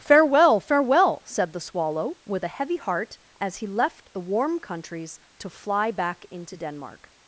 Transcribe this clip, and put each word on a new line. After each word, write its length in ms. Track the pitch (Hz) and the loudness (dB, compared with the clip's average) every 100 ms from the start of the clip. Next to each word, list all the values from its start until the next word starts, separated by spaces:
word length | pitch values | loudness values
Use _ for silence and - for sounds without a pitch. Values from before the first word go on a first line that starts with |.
"Farewell, 580 | - 294 311 277 339 214 | 8 6 8 6 6 4
farewell," 600 | - 285 254 294 370 156 | 2 0 4 4 4 0
said 280 | - - 175 | -6 -4 -4
the 60 | 165 | -4
swallow, 580 | - 180 160 156 214 349 | -8 -4 -2 -2 -4 -8
with 180 | - 190 | -6 -6
a 40 | 170 | -6
heavy 300 | - 277 349 | -6 -6 -4
heart 420 | - 175 220 - _ _ | -2 -4 -6 -14 _ _
as 180 | 196 - | -8 -6
he 100 | 208 | -6
left 440 | 196 269 - _ | -2 -2 -4 _
the 60 | 196 | -12
warm 400 | 175 208 294 339 | -4 -2 0 -4
countries 600 | - 170 160 165 160 - _ _ | -6 -10 -10 -12 -12 -16 _ _
to 100 | 175 | -16
fly 440 | - 214 202 220 | -12 -4 -2 -2
back 340 | 190 175 175 - | -2 -4 -6 -14
into 260 | 180 170 | -14 -14
Denmark. 560 | 175 160 147 127 - - _ | -10 -10 -10 -14 -16 -20 _